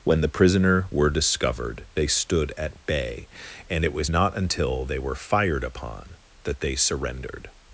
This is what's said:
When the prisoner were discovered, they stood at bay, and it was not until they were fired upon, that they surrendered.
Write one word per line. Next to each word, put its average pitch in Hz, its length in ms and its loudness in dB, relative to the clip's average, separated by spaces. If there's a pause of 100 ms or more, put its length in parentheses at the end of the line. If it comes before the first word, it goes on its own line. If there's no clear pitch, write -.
When 80 180 4
the 78 60 4
prisoner 92 640 6
were 73 200 4
discovered, 60 840 -2
they 76 120 0
stood 78 480 0
at - 300 -8
bay, 60 420 -4 (420)
and 82 140 0
it 76 100 0
was 78 180 -2
not 87 280 2
until 67 480 0
they 67 140 -4
were 65 160 -4
fired 85 480 0
upon, 60 540 -10 (260)
that - 180 -4
they 69 140 -2
surrendered. 65 760 -4 (220)